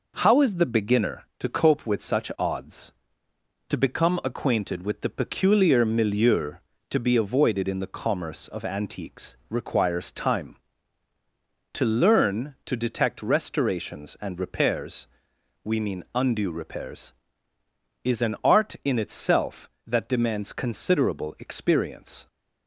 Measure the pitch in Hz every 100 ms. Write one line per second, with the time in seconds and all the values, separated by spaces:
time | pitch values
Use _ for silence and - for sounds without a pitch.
0 | _ - 196 262 269 180 147 113 104 123
1 | 87 - - _ 127 - 160 147 113 101
2 | - 110 - - 90 71 69 - - _
3 | _ _ _ _ _ _ _ 131 131 -
4 | 165 180 127 - 139 113 101 87 98 -
5 | - - - - 190 208 185 127 113 113
6 | 107 104 117 95 73 80 _ _ _ 135
7 | 120 120 101 127 139 95 95 95 95 -
8 | 117 92 82 78 - 110 98 98 104 -
9 | 78 - - - _ 117 - 110 90 87
10 | - - 131 107 71 - _ _ _ _
11 | _ _ _ _ _ _ _ - 117 110
12 | 180 220 110 101 143 - - 120 113 -
13 | 127 - 107 151 - - 120 90 - 80
14 | 73 - 101 87 90 - 139 80 73 -
15 | - _ _ _ _ _ 107 110 107 92
16 | - 127 131 107 98 82 80 78 65 73
17 | - _ _ _ _ _ _ _ _ _
18 | 127 117 117 101 135 196 208 - 143 123
19 | 104 - - 151 76 - - _ - 117
20 | - 120 117 107 101 - 123 110 - 175
21 | 113 73 76 - - - - 156 82 57
22 | - - - _ _ _